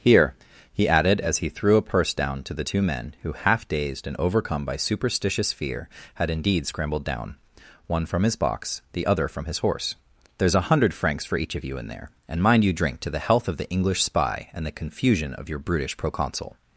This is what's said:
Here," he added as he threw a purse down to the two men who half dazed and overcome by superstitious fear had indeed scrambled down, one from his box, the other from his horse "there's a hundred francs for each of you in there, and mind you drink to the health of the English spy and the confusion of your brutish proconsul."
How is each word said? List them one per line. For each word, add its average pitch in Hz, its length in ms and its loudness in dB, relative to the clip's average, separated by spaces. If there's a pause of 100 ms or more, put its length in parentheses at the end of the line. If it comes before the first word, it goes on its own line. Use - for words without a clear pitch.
Here," 87 320 8 (400)
he 101 160 2
added 82 320 4
as 82 160 -2
he 80 120 -4
threw 104 280 4
a 107 60 6
purse - 300 0
down 69 300 -4
to - 120 -8
the 71 80 -4
two 98 200 -2
men 71 420 -4
who 78 100 -4
half - 340 0
dazed 73 400 -4
and 71 100 -6
overcome 90 460 0
by 67 140 -6
superstitious - 760 -2
fear 64 380 -6 (260)
had 82 140 -2
indeed 80 360 0
scrambled 76 380 -4
down, 57 320 -6 (520)
one 82 180 0
from 87 180 0
his 110 140 0
box, - 440 -4 (120)
the 87 120 -4
other 90 220 2
from 76 180 -8
his 80 120 -6
horse - 380 -2 (420)
"there's 90 160 4
a - 160 2
hundred 131 240 4
francs 76 320 -2
for 92 100 -4
each 71 200 -4
of 69 80 -6
you 67 160 -8
in 55 80 -10
there, - 240 -14 (160)
and 85 160 -2
mind 113 200 6
you 95 80 4
drink 80 280 -2
to - 100 -6
the 73 160 -4
health 117 220 2
of 82 100 -4
the - 140 -6
English 92 320 0
spy - 500 -2
and 80 140 -6
the - 120 -10
confusion 78 540 0
of - 160 -12
your 76 80 -4
brutish 71 400 -2
proconsul." - 600 -6 (200)